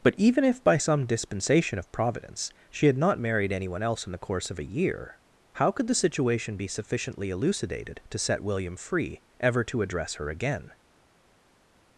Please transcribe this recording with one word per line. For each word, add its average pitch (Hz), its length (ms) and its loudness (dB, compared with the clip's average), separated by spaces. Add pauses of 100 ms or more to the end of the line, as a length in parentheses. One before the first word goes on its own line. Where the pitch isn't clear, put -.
But - 140 6
even 247 260 6
if 254 200 2
by 170 140 6
some 147 320 2
dispensation 117 680 0
of - 140 -8
Providence - 640 -4 (180)
she - 160 2
had 135 100 6
not 170 220 2
married 110 320 0
anyone 92 320 -4
else 113 240 -2
in 92 60 -8
the 90 60 -8
course 92 300 -4
of 98 100 -8
a 71 100 -6
year, 143 500 -4 (340)
how 160 200 2
could 233 160 -2
the 254 60 2
situation 120 640 0
be 98 120 -4
sufficiently 107 640 -6
elucidated 92 760 -2
to - 80 -8
set - 260 0
William 95 320 -2
free 127 460 -4 (180)
ever 123 240 2
to 117 180 -2
address 87 340 -4
her 76 140 -6
again? 95 420 -4 (1300)